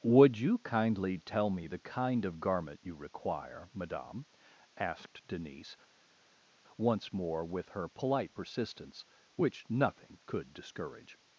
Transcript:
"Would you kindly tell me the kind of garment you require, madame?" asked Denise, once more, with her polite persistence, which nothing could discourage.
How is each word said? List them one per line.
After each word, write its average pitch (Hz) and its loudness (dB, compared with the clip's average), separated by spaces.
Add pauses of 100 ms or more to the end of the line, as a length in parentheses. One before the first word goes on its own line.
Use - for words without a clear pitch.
"Would 120 10
you 175 2
kindly 98 0
tell 104 0
me 87 -4
the 80 -8
kind 127 -2
of 85 -4
garment 82 -2
you 87 -8
require, 73 -8
madame?" 87 -8 (500)
asked - -6
Denise, 78 -10 (1000)
once 110 0
more, 82 -2
with 85 -6
her 87 -6
polite 131 -2
persistence, - -8 (320)
which - 0
nothing - 0
could 78 -4
discourage. - -10 (220)